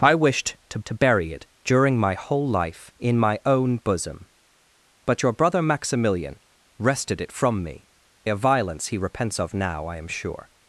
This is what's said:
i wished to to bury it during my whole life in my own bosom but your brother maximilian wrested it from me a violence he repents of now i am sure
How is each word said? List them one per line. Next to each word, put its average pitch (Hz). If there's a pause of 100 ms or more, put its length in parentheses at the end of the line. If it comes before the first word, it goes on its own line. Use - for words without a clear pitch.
i 147
wished 156 (140)
to -
to 117
bury 107
it - (200)
during 131
my 98
whole 143
life 90
in 120
my 107
own 131
bosom 90 (800)
but 123
your 123
brother 170
maximilian 113 (400)
wrested 110
it -
from 110
me 73 (380)
a 107
violence 104
he 110
repents 98
of 90
now 85
i 85
am 82
sure - (200)